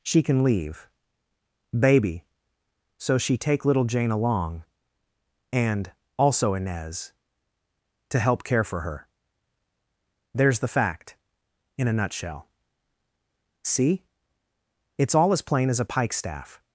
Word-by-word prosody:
She 165 -2 +4
can 135 -3 +2
leave 90 - -1 0.9
baby, 110 - +4 0.7
so 130 - +1
she 130 +1 +1
take 145 +3 -1
little 135 -3 +4
Jane 120 0 0
along, 100 -8 -1 0.9
and 110 -7 -1 0.3
also 130 -7 +3
Inez 90 -3 -7 1.0
to - - +1
help - - +1
care - - +2
for - - -6
her. - - -9 1.3
There's 135 -4 +4
the - - -2
fact, - - -2 0.6
in 130 - -1
a 115 - +1
nutshell. 105 -4 -4 1.2
See? 170 +9 +1 0.9
It's 140 +1 +1
all 165 +5 +6
as 185 - +2
plain 130 -3 0
as 125 -1 +1
a 125 - 0
pikestaff." 120 -1 -4
120 Hz, 115 wpm, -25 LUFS, 100-135 Hz, 1.3 s, all